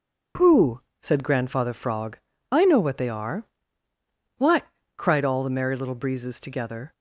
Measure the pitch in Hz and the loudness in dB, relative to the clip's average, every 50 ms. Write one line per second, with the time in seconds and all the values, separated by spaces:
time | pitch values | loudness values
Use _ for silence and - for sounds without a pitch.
0 | _ _ _ _ _ _ _ - 349 359 330 247 165 123 117 127 _ _ _ _ | _ _ _ _ _ _ _ 4 6 6 8 6 6 4 0 -6 _ _ _ _
1 | - - 151 139 131 - 143 127 123 127 - 135 123 120 117 - - 127 113 107 | -2 -2 -2 -2 0 0 0 0 0 -2 -2 -2 -2 -2 -6 -6 -6 -6 -4 -4
2 | 110 110 - _ _ _ _ _ _ _ 254 311 381 381 320 233 170 147 131 - | -6 -8 -10 _ _ _ _ _ _ _ 2 4 4 6 4 4 2 0 -2 -2
3 | 127 120 113 107 107 113 139 208 226 _ _ _ _ _ _ _ _ _ _ _ | -4 -4 -4 -6 -6 -6 -6 -8 -10 _ _ _ _ _ _ _ _ _ _ _
4 | _ _ _ _ _ _ _ _ 262 311 349 - - _ _ _ _ _ _ - | _ _ _ _ _ _ _ _ 2 2 2 2 0 _ _ _ _ _ _ -4
5 | - 185 156 147 139 135 131 131 135 135 131 131 131 131 135 127 135 127 127 120 | 0 0 0 2 0 0 0 -2 -2 -2 -2 -2 -2 -2 -4 -4 -6 -8 -6 -6
6 | 139 135 131 123 120 127 120 - - 139 131 131 117 110 113 113 123 156 _ _ | -4 -4 -4 -4 -6 -10 -10 -10 -12 -8 -6 -8 -8 -6 -8 -12 -12 -14 _ _